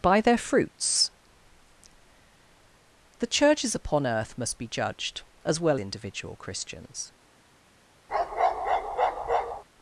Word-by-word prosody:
"By 190 +3 +7
their 240 +2 +6
fruits" - - +3 2.1
the 235 - -1
Churches 290 0 +5
upon 145 -3 0
earth 110 -2 -2
must 120 -3 -3
be 120 - -9
judged, - - -4 0.2
as 160 0 +1
well 155 -5 +3
individual 100 0 -9
Christians. - - -9
160 Hz, 85 wpm, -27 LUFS, -, 2.1 s, By